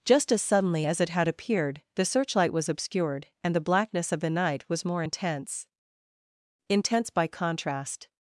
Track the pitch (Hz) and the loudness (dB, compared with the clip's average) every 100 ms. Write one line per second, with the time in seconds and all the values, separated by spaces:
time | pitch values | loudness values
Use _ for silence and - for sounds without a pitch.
0 | - 277 - 214 - 202 190 160 151 170 | 6 4 6 0 2 2 2 0 0 0
1 | 170 175 170 - - 208 147 143 _ - | 0 2 0 -2 -2 0 0 -4 _ -4
2 | 185 262 269 208 170 160 156 151 - 185 | 0 0 2 2 2 2 -2 -4 -4 -2
3 | 160 143 - _ 175 170 160 185 220 175 | -2 -4 -8 _ 0 0 2 2 2 -2
4 | 170 160 165 165 180 139 - 170 180 175 | -2 -2 0 0 0 -2 -4 -4 -2 -2
5 | 165 - 180 147 - - - _ _ _ | -4 -4 -4 -4 -6 -12 -14 _ _ _
6 | _ _ _ _ _ _ _ 202 - 233 | _ _ _ _ _ _ _ 0 2 0
7 | 226 - 165 - 170 165 156 139 139 - | 0 -2 -2 -2 -4 -2 -4 -6 -8 -12
8 | - _ | -16 _